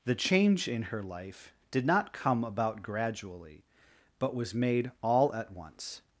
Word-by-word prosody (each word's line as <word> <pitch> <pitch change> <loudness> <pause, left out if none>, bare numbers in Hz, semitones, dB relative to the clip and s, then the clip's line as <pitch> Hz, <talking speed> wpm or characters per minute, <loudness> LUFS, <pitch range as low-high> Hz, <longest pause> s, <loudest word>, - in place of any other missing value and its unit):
The 125 0 +1
change 190 +3 +4
in 115 -1 -3
her 110 -2 -7
life 90 0 -13 0.2
did 130 -1 -1
not 205 +8 +3
come 120 -3 0
about 110 -1 -3
gradually, 100 -7 -7 0.5
but 130 0 -2
was 120 -2 -5
made 120 +1 +1
all 125 +5 +4
at 110 -2 -7
once. 85 -5 -12
115 Hz, 155 wpm, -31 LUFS, 100-125 Hz, 0.5 s, change